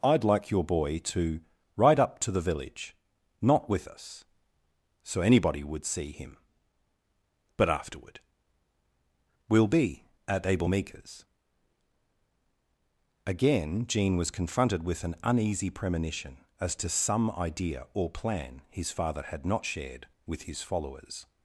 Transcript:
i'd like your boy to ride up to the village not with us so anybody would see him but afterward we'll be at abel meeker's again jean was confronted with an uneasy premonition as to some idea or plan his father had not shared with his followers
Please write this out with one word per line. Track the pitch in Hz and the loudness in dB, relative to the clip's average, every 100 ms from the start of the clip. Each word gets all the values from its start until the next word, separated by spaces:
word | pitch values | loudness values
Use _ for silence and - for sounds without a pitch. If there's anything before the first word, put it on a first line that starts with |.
i'd | 131 156 | 4 4
like | 107 101 - | 4 2 2
your | 101 | 0
boy | 80 85 73 80 | 2 0 0 -2
to | - 95 82 80 - _ _ | -4 -2 -2 -2 -10 _ _
ride | - 127 156 | 4 6 6
up | 127 - | 2 0
to | - | -2
the | 92 | 0
village | 85 76 65 - - _ _ _ _ _ | 0 -2 -6 -12 -16 _ _ _ _ _
not | 110 151 - | 4 4 2
with | 95 - | -2 -2
us | - - - _ _ _ _ _ _ _ _ | -18 -18 -18 _ _ _ _ _ _ _ _
so | - 95 | -6 0
anybody | 92 120 85 73 | 6 6 4 -2
would | 71 76 | -6 -8
see | - - 73 | -6 -6 -8
him | 73 69 71 _ _ _ _ _ _ _ _ _ _ _ - | -10 -16 -18 _ _ _ _ _ _ _ _ _ _ _ 0
but | 90 | 2
afterward | 76 - - - - _ _ _ _ _ _ _ _ _ _ _ _ - | 2 -4 -16 -18 -20 _ _ _ _ _ _ _ _ _ _ _ _ 4
we'll | 110 107 | 6 6
be | 165 113 67 _ _ - | 4 2 -2 _ _ -2
at | 98 92 | 0 2
abel | 92 87 | 2 2
meeker's | 98 95 - - - - _ _ _ _ _ _ _ _ _ _ _ _ _ _ _ _ _ _ _ - | 0 -2 -14 -20 -20 -20 _ _ _ _ _ _ _ _ _ _ _ _ _ _ _ _ _ _ _ -6
again | 90 131 127 76 98 120 | 2 4 4 0 -4 0
jean | 107 98 90 | 2 4 4
was | 85 | 0
confronted | - 85 - 123 90 | -2 -2 2 2 2
with | 82 85 | -2 -4
an | 85 82 | -4 -4
uneasy | 120 123 107 95 95 | 0 2 0 -2 -4
premonition | - 95 85 80 - 71 65 _ _ | -4 -2 0 -2 -6 -12 -18 _ _
as | 87 - | -6 -4
to | 85 | -4
some | - - 107 110 | -2 0 0 0
idea | - 85 76 87 65 64 | -2 -4 -2 -4 -4 -6
or | 104 85 | -4 -4
plan | - 117 95 64 64 _ | -4 -4 -4 -6 -14 _
his | - 85 | -8 -6
father | - 82 73 | -4 -4 -4
had | - 78 | -8 -6
not | 82 110 | -2 -2
shared | - - 67 64 - _ - | -2 -8 -10 -14 -20 _ -10
with | 78 | -8
his | - 73 | -8 -12
followers | - 87 71 65 - - - _ | -4 -4 -4 -12 -16 -18 -18 _